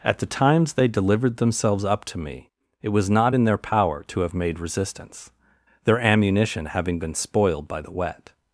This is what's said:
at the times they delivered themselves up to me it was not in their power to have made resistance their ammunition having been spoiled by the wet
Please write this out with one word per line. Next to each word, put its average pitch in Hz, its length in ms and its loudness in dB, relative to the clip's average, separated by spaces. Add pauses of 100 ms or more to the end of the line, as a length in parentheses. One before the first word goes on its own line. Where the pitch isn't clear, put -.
at - 160 0
the - 60 -2
times 151 480 2
they 131 140 2
delivered 110 500 0
themselves 107 480 0
up 101 200 -2
to - 120 -10
me 71 320 -10 (320)
it 110 80 -6
was 101 200 0
not 117 260 4
in 123 100 4
their 104 140 2
power 85 460 0
to - 160 -6
have 85 140 -2
made 85 240 -2
resistance - 720 -8 (540)
their 113 160 4
ammunition 107 680 2
having 87 320 -2
been 80 160 -6
spoiled 87 540 0
by 78 140 -8
the 85 100 -14
wet 90 400 -6 (220)